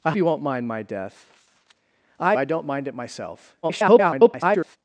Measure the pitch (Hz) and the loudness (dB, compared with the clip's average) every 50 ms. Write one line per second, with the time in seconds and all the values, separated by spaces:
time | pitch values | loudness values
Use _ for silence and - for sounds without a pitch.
0 | _ 160 160 208 175 170 156 - 147 143 131 123 120 117 113 110 107 - 107 98 | _ 0 0 2 0 0 0 -2 -4 -6 -4 -4 -6 -6 -8 -8 -8 -8 -8 -8
1 | 95 101 - - _ _ _ _ _ _ _ _ _ _ _ _ _ _ _ _ | -8 -10 -12 -20 _ _ _ _ _ _ _ _ _ _ _ _ _ _ _ _
2 | _ _ _ _ 160 180 208 127 139 135 160 160 - 143 139 139 135 139 - 123 | _ _ _ _ 0 0 2 0 0 -2 -4 -4 -4 -6 -6 -6 -6 -8 -10 -10
3 | 120 117 - - 101 80 90 _ _ _ _ _ - 160 - - 214 185 220 226 | -14 -12 -12 -14 -12 -14 -14 _ _ _ _ _ -6 -6 -2 2 4 6 6 6
4 | 196 175 151 135 226 240 - 127 156 180 208 196 160 _ _ _ | 6 2 4 4 4 4 4 0 0 2 2 2 -2 _ _ _